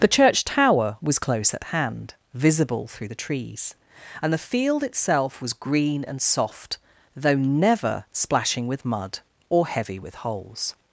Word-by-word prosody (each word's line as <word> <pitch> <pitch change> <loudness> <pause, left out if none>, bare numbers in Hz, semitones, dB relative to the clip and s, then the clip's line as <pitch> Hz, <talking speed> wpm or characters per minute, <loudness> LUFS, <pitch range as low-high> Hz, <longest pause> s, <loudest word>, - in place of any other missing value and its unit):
The 210 - +8
church 265 +4 +6
tower 230 - +4
was 145 +2 +1
close 110 -6 +1
at - - -8
hand, - - -3 0.2
visible 145 -4 +2
through 110 -2 -11
the - - -12
trees, 135 -6 -6 0.5
and 155 0 +1
the 160 - +2
field 280 - 0
itself 135 - 0
was 120 -1 -2
green 145 +1 -1
and 135 -1 -6
soft, - - 0 0.4
though 145 +1 +3
never 150 +12 +2
splashing 120 -1 0
with 135 +1 -5
mud 100 -5 -4 0.3
or 175 -1 +3
heavy 100 -9 -4
with - - -14
holes. - - -6
140 Hz, 155 wpm, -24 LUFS, 120-165 Hz, 0.5 s, The